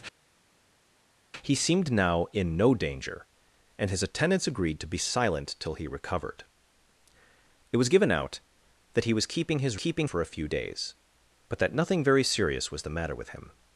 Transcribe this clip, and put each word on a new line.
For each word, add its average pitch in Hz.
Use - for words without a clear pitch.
He 143
seemed 170
now 90
in 90
no 117
danger, 71
and 104
his 92
attendants 175
agreed 90
to -
be 82
silent 85
till 76
he 73
recovered. -
It 117
was 123
given 175
out 71
that 113
he 113
was 107
keeping 160
his 131
keeping 156
for 87
a 78
few 76
days, 62
but -
that -
nothing 170
very 135
serious 73
was -
the 76
matter 80
with 60
him. -